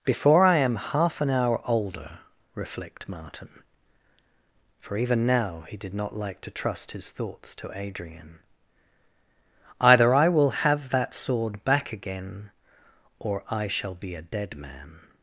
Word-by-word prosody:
"Before 145 +7 +5
I 185 -3 +7
am 125 -5 +2
half 155 +11 -1
an 145 - +1
hour 125 -3 +1
older," 105 -8 -3 0.4
reflect - - -9
Martin, 80 -6 -13 1.2
for 100 - -7
even 120 0 +1
now 110 -10 +1
he 105 - -11
did 100 -1 -10
not 105 0 -5
like 105 -3 -6
to - - -10
trust - - -4
his - - -7
thoughts - - -9
to - - -10
Adrian, 85 -5 -11 1.4
"either 125 0 +9
I 150 +5 +6
will 150 -5 +4
have 145 -2 +1
that 130 -1 0
sword 115 -4 -3
back 140 0 +2
again, 100 0 -9 0.7
or 100 -1 -4
I 105 -2 -2
shall 100 -1 -3
be 90 -1 -9
a 80 - -10
dead 100 +3 -7
man. 70 -1 -15
105 Hz, 145 wpm, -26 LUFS, 95-130 Hz, 1.4 s, either